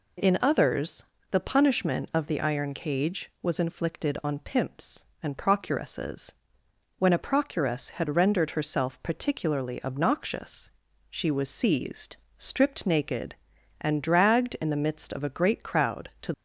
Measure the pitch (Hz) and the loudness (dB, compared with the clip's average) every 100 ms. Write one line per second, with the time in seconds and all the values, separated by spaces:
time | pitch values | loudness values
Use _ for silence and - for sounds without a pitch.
0 | _ - 185 180 269 311 143 135 160 - | _ 0 2 4 4 4 4 2 -2 -6
1 | - _ _ - - - 294 240 165 139 | -10 _ _ -2 2 4 4 2 -2 -2
2 | 139 160 151 156 151 147 143 139 156 135 | -2 -2 0 -2 0 -2 -4 -4 -4 -2
3 | 151 190 - _ 175 165 175 - - - | -2 -4 -12 _ -2 0 -2 0 -4 0
4 | 147 143 147 143 - 262 139 - - - | -2 -2 -4 -4 -2 0 0 -6 -12 -12
5 | _ _ 151 135 - 202 - 151 - - | _ _ -8 -2 2 2 0 -4 -4 -6
6 | 71 - - _ _ _ _ _ _ _ | -8 -8 -14 _ _ _ _ _ _ _
7 | 185 175 - 277 285 - 135 123 - - | 2 2 2 0 0 0 0 -2 -8 -4
8 | 151 151 190 196 156 - 151 156 131 - | 0 4 4 4 0 -2 -2 -2 -2 -4
9 | - - - 277 160 143 127 123 131 131 | -6 -2 -2 -2 0 0 -2 -4 -6 0
10 | 175 277 - - - - - _ _ _ | 0 0 -4 -8 -8 -16 -18 _ _ _
11 | _ - 165 139 139 - 226 139 - - | _ -2 0 0 -2 0 2 2 0 -8
12 | - - _ _ - - 185 - 196 160 | -12 -14 _ _ -6 2 2 2 2 0
13 | 143 123 - - _ _ _ _ 156 151 | 0 -4 -6 -12 _ _ _ _ -2 0
14 | 151 175 202 240 247 - 156 147 151 156 | 2 4 6 4 0 -2 -2 0 0 -2
15 | - - 143 - 180 233 - 165 127 104 | -8 -4 -6 0 0 0 0 0 2 -2
16 | - _ - 156 | -12 _ -6 -4